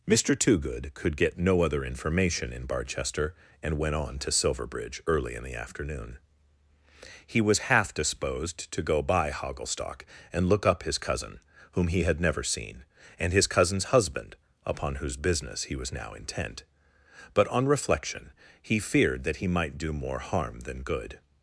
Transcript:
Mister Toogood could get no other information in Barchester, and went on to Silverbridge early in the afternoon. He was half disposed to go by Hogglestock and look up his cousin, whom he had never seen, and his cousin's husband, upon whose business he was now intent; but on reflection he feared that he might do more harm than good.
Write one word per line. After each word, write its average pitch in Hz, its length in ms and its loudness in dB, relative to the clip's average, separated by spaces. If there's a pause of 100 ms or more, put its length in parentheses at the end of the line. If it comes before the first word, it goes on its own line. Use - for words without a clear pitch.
Mister 190 260 4
Toogood 69 600 2
could 80 200 0
get 78 220 0
no 90 240 4
other 73 240 2
information 76 640 0
in 62 140 -8
Barchester, 64 720 -4 (260)
and 78 160 -2
went 76 160 0
on 67 260 -4
to - 120 -4
Silverbridge 58 760 -2
early 64 280 0
in 58 80 -10
the 64 120 -12
afternoon. 58 640 -10 (1080)
He 117 140 2
was 104 260 4
half 110 260 4
disposed 71 760 -4
to - 100 -4
go 78 220 2
by 80 280 2
Hogglestock - 720 -8 (280)
and 92 160 2
look 104 180 4
up 95 180 4
his 73 140 -2
cousin, 57 440 -4 (320)
whom 87 160 2
he 82 140 2
had 80 180 2
never 78 220 0
seen, 53 420 -6 (340)
and 87 140 0
his 98 120 6
cousin's 95 400 4
husband, 73 520 2 (280)
upon 69 300 -4
whose 69 220 -6
business 73 460 -2
he - 120 -6
was 64 160 -8
now 55 220 -10
intent; 55 500 -8 (680)
but 104 160 6
on 123 160 2
reflection - 680 0 (300)
he 110 180 0
feared 76 460 2
that 80 120 -2
he 98 120 -2
might 82 280 -2
do 78 140 -4
more 65 280 -4
harm 60 420 -4
than 65 200 -8
good. 69 380 -6 (240)